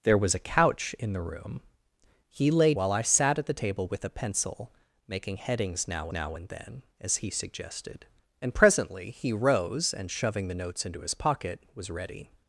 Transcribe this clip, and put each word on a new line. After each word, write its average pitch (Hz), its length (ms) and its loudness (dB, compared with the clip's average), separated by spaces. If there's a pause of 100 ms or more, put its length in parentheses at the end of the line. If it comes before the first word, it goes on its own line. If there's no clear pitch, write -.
There 110 140 8
was 98 160 4
a 113 60 2
couch - 600 2
in 107 140 -2
the 92 80 -4
room. 82 400 -8 (680)
He 139 200 2
lay 160 240 6
while 98 200 2
I 104 100 2
sat 143 360 4
at 147 80 -4
the 151 80 -2
table 98 340 -2
with - 160 -4
a 95 60 -4
pencil, - 640 -6 (360)
making 98 300 -6
headings 101 500 -4
now 82 240 -6
now 80 220 -4
and - 140 -12
then, - 360 -14 (160)
as - 180 -2
he 101 120 -6
suggested, - 760 -10 (360)
and 127 120 -4
presently 104 560 6
he 123 220 -4
rose 113 600 2
and, 95 160 -8
shoving 104 380 -2
the 92 60 -6
notes 90 320 -6
into 87 160 -8
his 82 120 -6
pocket, - 500 -4 (100)
was 98 160 -10
ready. 98 420 -10 (160)